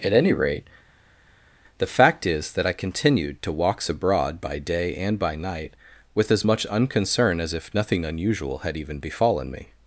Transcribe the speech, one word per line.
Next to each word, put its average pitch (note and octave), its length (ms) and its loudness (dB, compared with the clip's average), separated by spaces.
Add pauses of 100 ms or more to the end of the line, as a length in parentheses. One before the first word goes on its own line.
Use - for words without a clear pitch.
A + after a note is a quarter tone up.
At G2+ 100 2
any D3 200 6
rate, D2 340 -2 (1120)
the - 80 0
fact - 380 4
is D#2 280 -2
that F2+ 120 -2
I F2+ 80 0
continued F#2 680 0
to - 80 -4
walks E2+ 380 0
abroad E2 500 0
by D2 200 -6
day E2+ 360 -2
and G2+ 240 -2
by E2 160 -2
night D#2+ 380 -8 (400)
with G#2+ 180 2
as G#2 140 4
much G#2+ 240 2
unconcern G#2 760 2
as D#2+ 120 -4
if - 200 -8
nothing G2+ 320 0
unusual D#2+ 540 -2
had D#2+ 180 -6
even D2 220 -8
befallen D2 520 0
me. - 220 -14 (140)